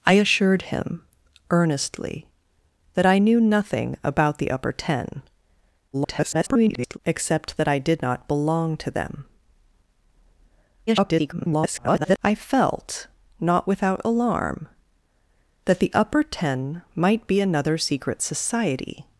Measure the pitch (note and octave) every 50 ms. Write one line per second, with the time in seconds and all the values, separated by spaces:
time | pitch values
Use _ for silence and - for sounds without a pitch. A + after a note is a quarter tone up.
0 | _ F3 F#3+ G3+ G#3 - - - G3 F#3+ F#3+ F3+ - - - - - - - E3
1 | _ _ _ _ _ _ _ - _ _ F3 F3 E3+ D#3+ C#3+ C3+ - - - -
2 | - - - - - _ _ _ _ _ _ _ _ _ _ _ _ _ _ F#3
3 | F3+ F#3 F#3+ G3 G3+ A3 A#3 A#3+ A3+ G#3+ G#3 G#3 G3+ - - A2+ A#2 A#2+ C3+ -
4 | - D3 C3 - D3+ D3 D3 - D3+ - C3 C3 - A#2 A2+ - - - D3+ B2
5 | - - - C3+ - _ _ _ _ _ _ _ _ _ _ _ _ _ - C#3
6 | C#3+ - - - F#3 - - D#3+ E3 - - A#3 A3+ A3 - - - _ - -
7 | _ E3 D#3+ - - - E3 D#3 - - - - D#3 D3+ C#3+ C#3 C3 E3 E3 D#3+
8 | - B2+ B2 - - - D3 D3 D3 D#3 D#3+ E3 E3 D#3+ D#3 - - D#3 - -
9 | - - - D3+ C#3 _ _ _ _ _ _ _ _ _ _ _ _ _ _ _
10 | _ _ _ _ _ _ _ _ _ _ _ _ _ _ _ _ _ A3+ A3+ G3
11 | G3+ - E3 E3 D#3 C#3+ E3 E3+ - E3+ D3 D#3 D#3 - - - - - F3+ -
12 | D3+ - G3 - - G3+ G#3 - - - - C4+ F#3 - - - - - - -
13 | - - _ _ _ _ _ - E3 E3+ F3 - - F#3 G3 - G3+ F#3+ F#3+ -
14 | - A3+ A#3 A#3 A#3+ A#3+ F3+ - - D2+ C#2 - D3+ - _ _ _ _ _ _
15 | _ _ _ _ _ _ _ _ _ _ _ _ _ - F#3 - G3 - - -
16 | G#3+ - - D4+ D4+ - - - F3+ D3 C3 B2+ C3 C#3 D#3 F3 - _ _ D#3+
17 | E3 F#3+ A3+ A3+ - - F#3+ G3 G3 F#3+ E3 D3 C#3 D#3 D#3 D#3+ - - D3 C3
18 | - C#3 G#2 - - - D3+ - - - - A#3 A3+ E3+ C3 - - - - -
19 | - _ _